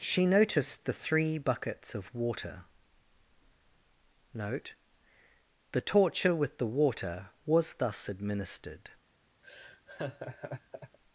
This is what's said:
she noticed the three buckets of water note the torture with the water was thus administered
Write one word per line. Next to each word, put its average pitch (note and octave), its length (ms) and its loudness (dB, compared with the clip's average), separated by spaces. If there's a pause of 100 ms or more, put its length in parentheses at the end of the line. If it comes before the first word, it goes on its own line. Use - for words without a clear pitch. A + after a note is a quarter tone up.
she - 220 2
noticed F#3+ 600 4
the - 120 -2
three D#3 400 0
buckets - 560 -2
of G2 220 -8
water G2+ 500 -4 (1700)
note A2 400 -6 (1000)
the B2+ 80 2
torture F#3 540 4
with D3+ 240 0
the A2+ 140 0
water G2+ 600 0 (140)
was D#3+ 280 2
thus - 340 -4
administered G2 840 -6 (2250)